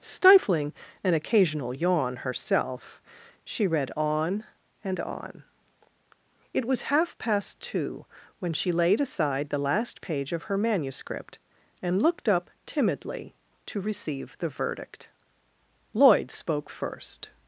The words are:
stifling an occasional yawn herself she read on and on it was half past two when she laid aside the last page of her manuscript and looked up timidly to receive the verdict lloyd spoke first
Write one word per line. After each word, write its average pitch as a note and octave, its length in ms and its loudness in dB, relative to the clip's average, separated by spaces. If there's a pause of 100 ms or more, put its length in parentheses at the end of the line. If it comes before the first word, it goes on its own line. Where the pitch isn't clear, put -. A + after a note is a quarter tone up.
stifling F3+ 720 4 (300)
an F#3 100 2
occasional D3+ 600 2
yawn C3+ 460 0
herself B2+ 880 -2 (400)
she - 240 -2
read D#3 300 0
on D#3 480 0 (380)
and F#3+ 180 -2
on - 420 -8 (1080)
it B3+ 120 0
was B3 180 -2
half D#4+ 360 -2
past - 420 -2
two C3 460 -4 (320)
when E3+ 140 -4
she F3+ 200 -2
laid F3 280 4
aside D3 480 0
the C#3+ 100 0
last D3+ 420 0
page C#3+ 320 -4
of E3 120 -4
her G3 120 -2
manuscript G3 800 -4 (440)
and F#3 180 2
looked D#4 280 2
up F3+ 200 2 (160)
timidly C#3 680 -2 (320)
to G3+ 140 -6
receive D3 580 -6
the E3 100 -2
verdict - 600 -6 (840)
lloyd G3 380 6
spoke - 380 -4
first - 640 -10 (160)